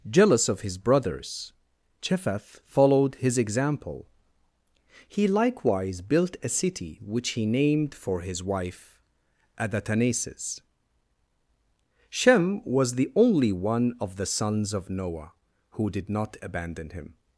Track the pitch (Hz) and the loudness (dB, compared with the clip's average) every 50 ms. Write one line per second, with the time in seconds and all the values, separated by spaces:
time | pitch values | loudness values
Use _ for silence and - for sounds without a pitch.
0 | _ 110 110 165 214 208 131 113 - - 104 - - 101 90 92 - 117 131 139 | _ 2 4 6 6 6 6 4 4 0 -2 -4 -4 -10 -10 -4 2 2 2 4
1 | 120 95 71 65 - - - - - - _ _ _ _ _ _ _ _ _ _ | 2 -2 -6 -6 -10 -12 -12 -12 -14 -16 _ _ _ _ _ _ _ _ _ _
2 | - - 185 185 - - 98 104 - - - - _ _ - 147 139 139 139 135 | -4 -4 -4 -2 -2 -4 -4 -4 -8 -12 -20 -20 _ _ 4 4 6 6 6 4
3 | 139 139 135 - 127 131 120 127 120 107 101 123 139 147 147 - - 101 71 - | 4 2 -2 -2 -2 0 2 2 0 0 0 -2 0 -2 -4 -4 -6 -12 -12 -12
4 | - _ _ _ _ _ _ _ _ _ _ _ _ _ _ _ _ _ - - | -14 _ _ _ _ _ _ _ _ _ _ _ _ _ _ _ _ _ -20 -20
5 | - _ - 202 208 196 190 208 233 254 247 - - 120 98 95 95 95 95 87 | -20 _ -2 0 0 2 2 2 2 0 -2 0 0 0 2 2 -2 -4 -6 -8
6 | 92 104 143 165 180 175 - - - 127 - - - 185 180 - 90 80 76 _ | -4 0 2 2 2 0 -4 -8 -6 -4 -4 -2 -2 -2 -2 -4 -12 -12 -12 _
7 | 101 101 107 120 120 - - 120 110 107 113 131 147 147 151 151 151 143 - - | -10 -4 -4 -4 -4 -4 -4 -2 0 0 2 2 2 2 2 2 0 -4 -6 -10
8 | - - 95 92 87 98 92 87 90 95 95 95 90 90 90 - - - _ _ | -4 -4 -4 -4 -4 -6 -8 -6 -4 -4 -4 -2 -4 -6 -8 -12 -20 -20 _ _
9 | _ _ _ _ _ _ _ _ _ _ _ - 113 104 104 104 - - 107 110 | _ _ _ _ _ _ _ _ _ _ _ -6 -4 -2 -2 -4 -2 0 0 2
10 | 120 123 117 - - - - - - - - - _ _ _ _ _ _ _ _ | 2 2 0 -2 -6 -8 -10 -12 -12 -12 -12 -12 _ _ _ _ _ _ _ _
11 | _ _ _ _ _ _ _ _ _ _ _ _ _ _ _ _ _ _ _ _ | _ _ _ _ _ _ _ _ _ _ _ _ _ _ _ _ _ _ _ _
12 | _ _ - - - 247 254 202 170 185 202 202 - - 123 135 135 120 123 123 | _ _ -8 4 6 6 6 6 4 2 -2 -4 -4 0 2 2 2 2 2 0
13 | 139 - - 196 233 254 208 151 127 107 95 90 92 107 113 113 123 120 120 - | -2 2 4 4 6 6 6 4 4 2 2 0 0 0 0 2 0 0 0 -4
14 | 113 95 92 95 95 - - - 110 104 107 107 104 98 104 98 90 - 95 95 | -8 -8 -4 -6 -6 -4 -2 -2 -2 0 0 -2 -2 -2 -4 -6 -6 -6 -6 -6
15 | 95 90 82 80 76 78 _ _ _ _ _ _ _ _ - - 110 101 90 101 | -4 -6 -6 -8 -12 -16 _ _ _ _ _ _ _ _ -6 -4 -4 -2 -2 -4
16 | 85 - 104 107 107 - - - - 92 87 87 85 85 82 82 80 78 82 82 | -4 -4 -4 -4 -4 -6 -8 -14 -14 -8 -8 -6 -6 -6 -8 -10 -10 -10 -12 -12
17 | 76 82 - _ _ _ _ | -14 -14 -18 _ _ _ _